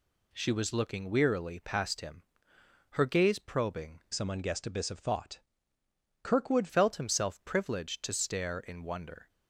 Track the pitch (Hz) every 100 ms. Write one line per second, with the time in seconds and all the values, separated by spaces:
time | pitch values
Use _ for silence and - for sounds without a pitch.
0 | _ _ _ - - 110 107 117 110 98
1 | 95 117 143 98 85 85 - 107 95 -
2 | 78 78 _ _ _ _ _ _ _ -
3 | 135 170 190 208 - 139 113 85 78 80
4 | _ - 98 98 92 85 - 95 - 90
5 | - 104 - - _ _ _ _ _ _
6 | _ _ - 254 - 254 202 - 208 -
7 | 123 - 101 - - 190 196 101 82 -
8 | - - - 95 90 87 - 87 85 90
9 | 85 - - _